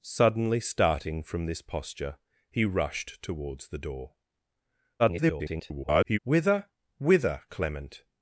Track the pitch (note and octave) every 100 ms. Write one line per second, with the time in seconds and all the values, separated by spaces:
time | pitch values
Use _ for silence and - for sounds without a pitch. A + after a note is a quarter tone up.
0 | - - A#2 A2 A2+ A#2 - - F2+ D2+
1 | D#2+ D#2+ D2+ F2 E2 E2 - E2 - -
2 | C#2+ D2 _ _ _ A#2+ G#2+ F#2 D2 -
3 | - - - D#2+ C#2+ C2+ - D2 C#2+ C2
4 | B1+ _ _ _ _ _ _ _ _ _
5 | A#2 E2+ D#3+ D2+ D2 D#2+ - C#2+ C2+ E2+
6 | - G#2+ A#2+ D#3+ E3 G3+ - _ _ _
7 | C#3+ F#3 G2 C#2 _ - D#2+ D2 C#2 -
8 | _ _